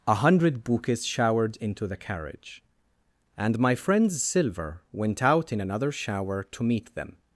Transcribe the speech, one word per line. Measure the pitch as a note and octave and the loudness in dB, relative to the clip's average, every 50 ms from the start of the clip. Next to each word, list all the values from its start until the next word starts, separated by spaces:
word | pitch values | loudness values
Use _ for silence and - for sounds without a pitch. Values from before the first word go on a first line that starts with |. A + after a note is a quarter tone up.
| _ | _
A | - G#2+ | 2 2
hundred | G2+ A#2+ D3+ F#3 F3+ E3 E3 C#3 A#2 - | 4 6 6 6 6 4 2 0 -2 0
bouquets | A#2+ A#2+ A#2 - - A#2+ A#2 - | 0 0 0 2 0 -2 -2 -2
showered | - - - A#2+ A2+ A2+ A2+ A2+ A2 A2 | -6 -2 2 2 2 4 2 0 -2 -4
into | - A#2 G#2+ G2+ - A2+ | -4 -6 -6 -4 -4 -4
the | F#2 F#2+ | -6 -6
carriage, | - - - G2+ E2+ D#2 C#2+ - - - - - - _ _ _ _ _ _ _ _ _ _ _ _ _ _ _ | -8 -6 -8 -6 -6 -6 -10 -12 -14 -18 -20 -20 -20 _ _ _ _ _ _ _ _ _ _ _ _ _ _ _
and | - G2+ A2+ A2 A2+ | -2 0 0 2 2
my | B2+ B2+ B2+ | 2 2 2
friend's | B2 - - G3 G#3+ A3+ G#3 F3 C#3 - | 0 0 2 2 4 4 2 0 -2 -4
silver | - - F#3 E3 A#2 F2+ F2 D#2+ D#2 D#2+ E2+ _ _ | 0 0 0 0 0 -2 -4 -8 -8 -10 -12 _ _
went | - G2+ G#2+ A2 G#2 - | -6 -2 -2 -2 0 2
out | C3 C3 D#3 E3 D#3+ - A#2+ | 2 4 4 2 0 -2 -4
in | G#2 | -4
another | G2 F#2 G2 A2 C3+ D3 | -2 -2 -2 -2 -2 -4
shower | C#3+ - - - G2+ G2 G2 G2 G2 G2 G2 | -4 -6 -6 -4 -4 -4 -2 -2 -4 -4 -6
to | _ - - A#2+ | _ -6 -2 0
meet | A#2 A#2+ G#2+ - - _ | 0 0 0 -2 -6 _
them. | - C#2+ E2 - _ _ _ _ | -10 -10 -10 -14 _ _ _ _